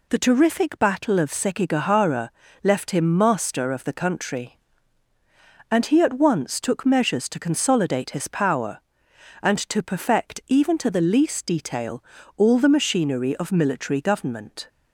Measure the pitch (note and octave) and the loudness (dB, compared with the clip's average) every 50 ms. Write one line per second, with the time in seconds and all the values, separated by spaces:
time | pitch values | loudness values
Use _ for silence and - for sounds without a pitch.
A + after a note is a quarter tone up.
0 | _ _ - - - B3+ B3 B3 E4 D#4+ - - F4+ D4 - _ A3+ G3+ F#3 - | _ _ -4 0 2 2 4 4 4 2 4 0 -4 -4 0 _ 0 0 0 -2
1 | - - G3+ F#3 D#3 C#3 - - - G3+ F3+ - F3+ D#3+ E3 D3+ D3 F#3+ G3+ G#3+ | -2 0 0 0 0 -2 -4 -4 -4 -4 -2 -2 -2 -2 -2 -2 0 2 2 2
2 | G#3 E3+ C#3 A#2+ A#2 A#2+ _ _ _ - - _ - F#3+ G3+ F#3+ - - - F3 | 2 2 0 -2 -4 -6 _ _ _ -20 -20 _ 0 2 2 2 0 -2 -2 0
3 | D#3+ E3 E3 F3+ G#3+ A3+ A3+ E3+ - - - C#3+ B2+ B2+ C3+ B2 - D3 C3 - | 2 2 2 4 4 4 2 0 -2 -6 -4 -4 -4 -4 -4 -4 -6 -8 -6 -4
4 | - - - - - - C#3+ B2 B2 B2 _ _ _ _ _ _ _ _ _ _ | -4 -4 -4 -4 -8 -8 -8 -8 -8 -10 _ _ _ _ _ _ _ _ _ _
5 | _ _ _ _ _ _ _ _ _ _ _ _ - _ A3 A#3 A#3 - D4 E4 | _ _ _ _ _ _ _ _ _ _ _ _ -4 _ 0 0 2 4 4 4
6 | F4 - C4 B3+ D4+ D4+ A#3+ D#3+ B2 - - - - - A3+ - - C4 C4+ C4 | 4 4 2 2 2 4 4 2 -2 -4 -6 -6 -2 -4 -4 0 2 2 4 4
7 | A#3+ - - B2 - - - - - E3 D#3+ - - - C4 A#3+ F#3 D#3 C#3+ C3 | 2 0 -2 -4 -6 -8 -10 -8 -6 -4 -4 -2 2 2 2 2 2 0 -2 -4
8 | B2+ - - C#3+ - - - - G#3 F#3+ D#3+ C3 A2+ G#2 - - _ _ _ _ | -4 -6 -8 -10 -10 -8 -4 -2 0 0 0 0 -2 -6 -8 -14 _ _ _ _
9 | _ _ _ _ - - - - - F#3 G3+ F#3 - _ - G#3+ - - G3 F3 | _ _ _ _ -20 -20 -20 -2 0 0 0 0 -2 _ -4 -4 -4 -4 -8 -6
10 | - - A#3 G3+ - _ - - _ - C4 C#4 D4 - E4+ D#4 - A#3+ F3+ F#3 | 0 0 0 0 0 _ -18 -18 _ 0 2 2 2 2 -2 -2 -2 -2 0 0
11 | E3 E3+ G3+ C4+ D4+ - - - - - F3 D3+ _ - - A#2+ A#2 A2+ A2+ A#2+ | 0 2 2 2 2 0 -2 -10 -4 -4 -4 -4 _ -6 -8 -6 -6 -6 -8 -10
12 | _ _ - - - - _ - G3+ A3+ A#3+ B3 B3 C#4+ C#4+ D4 - - - F#3 | _ _ -20 -20 -20 -20 _ 2 4 4 4 4 4 4 4 4 2 0 -2 0
13 | D#3 C#3+ C3+ B2 B2 C3 C#3 - - - F#3+ F3 D#3 C3+ C3 - - - D3 C#3 | 0 0 -2 -2 -2 -2 -2 -4 -4 0 2 2 2 2 0 -4 -4 -4 -4 -2
14 | - G3 G#3 - - C3+ A#2 A2 G#2 A2 _ - - _ _ _ _ _ | 0 -2 -2 -2 -2 -8 -8 -8 -12 -14 _ -16 -18 _ _ _ _ _